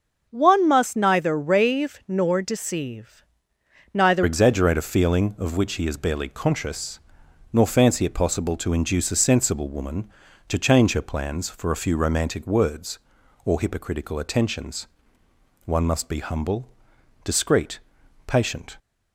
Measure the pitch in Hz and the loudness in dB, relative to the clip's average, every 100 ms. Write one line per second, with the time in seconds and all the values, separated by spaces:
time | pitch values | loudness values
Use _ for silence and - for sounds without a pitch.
0 | _ _ _ 233 320 392 339 269 247 220 | _ _ _ 2 4 6 4 2 2 0
1 | 196 185 165 156 147 190 233 262 294 - | 2 2 2 -2 2 2 2 0 -6 -10
2 | - 190 175 185 190 220 - 170 131 113 | -6 -2 0 0 -2 -8 -6 -8 -8 -12
3 | 110 _ _ _ _ _ _ _ _ 196 | -18 _ _ _ _ _ _ _ _ 2
4 | 185 185 175 78 226 95 90 76 - 98 | 4 4 2 6 4 6 4 2 0 2
5 | 87 87 104 107 85 82 98 - 82 71 | 4 2 0 -2 -4 -2 -2 -2 -4 -2
6 | 82 73 69 - 156 - 76 - - - | -4 -4 -6 -4 -2 -2 -6 -8 -12 -14
7 | _ - - _ - 113 107 - 123 - | _ -20 -20 _ -2 0 2 4 4 2
8 | 87 - 87 - 85 82 - 85 82 92 | -4 0 -2 0 -4 -4 0 0 0 -2
9 | - 85 - 127 - 73 71 71 67 80 | -2 0 2 2 2 -4 -6 -8 -6 -8
10 | 107 _ - _ _ - - 131 110 92 | -10 _ -20 _ _ -4 4 4 4 0
11 | - 76 71 78 87 - 85 78 92 82 | -4 -6 -6 -6 -8 -6 -4 -2 -2 0
12 | 80 80 82 82 92 107 85 78 - - | 2 0 -2 -6 -2 0 0 -2 -14 -16
13 | _ _ _ _ - 82 82 - - 78 | _ _ _ _ -4 -2 -2 -6 -6 -6
14 | - 76 76 120 113 - - - - _ | -6 -8 -4 -2 -2 -4 -10 -12 -14 _
15 | _ _ _ _ _ _ - 82 82 80 | _ _ _ _ _ _ -2 0 2 0
16 | - 78 - 82 78 110 127 _ _ _ | -4 -8 -4 -4 -2 -4 -8 _ _ _
17 | _ _ - - - 135 - - _ _ | _ _ -4 -4 2 0 0 -16 _ _
18 | _ _ - 127 117 - - - _ _ | _ _ -2 0 0 -8 -14 -20 _ _
19 | _ | _